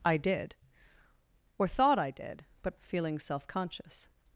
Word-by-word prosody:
I 170 -2 +6
did, 190 +5 0 1.0
or 195 - +4
thought 270 - +6
I 135 - 0
did, 150 - -12 0.2
but 185 0 -4
feeling 160 -4 -2
self 140 -1 -5
conscious. 185 -3 -6
175 Hz, 140 wpm, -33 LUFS, 155-190 Hz, 1.0 s, I